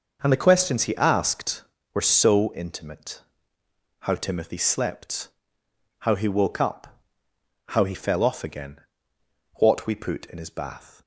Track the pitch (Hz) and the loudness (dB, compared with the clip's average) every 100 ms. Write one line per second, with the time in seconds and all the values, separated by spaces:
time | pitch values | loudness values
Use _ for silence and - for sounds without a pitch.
0 | _ _ 143 131 - 180 - 120 - - | _ _ 2 4 6 6 4 -2 -2 2
1 | 151 110 - - - - _ _ _ 101 | 2 2 0 -4 -8 -10 _ _ _ -2
2 | - - 113 104 107 - 87 - 76 76 | 0 4 6 4 2 -4 -10 -10 -14 -14
3 | - - _ _ _ _ _ _ _ _ | -16 -16 _ _ _ _ _ _ _ _
4 | - 92 - 87 82 87 - - 117 - | -4 -2 -2 -6 -8 -4 -2 -2 -4 -6
5 | - - - _ _ _ _ _ _ _ | -12 -12 -12 _ _ _ _ _ _ _
6 | 113 98 107 98 98 - 131 - - _ | 0 2 0 2 0 0 -2 -2 -18 _
7 | _ _ _ _ _ _ - 117 98 95 | _ _ _ _ _ _ -2 0 0 -2
8 | - 90 120 - 80 - 71 73 _ _ | -4 0 0 -2 -10 -10 -12 -16 _ _
9 | _ _ _ _ _ - 110 - - 107 | _ _ _ _ _ 2 2 4 -2 -6
10 | - 80 - 82 80 - 69 - - - | -6 -8 -10 -14 -12 -10 -10 -12 -20 -20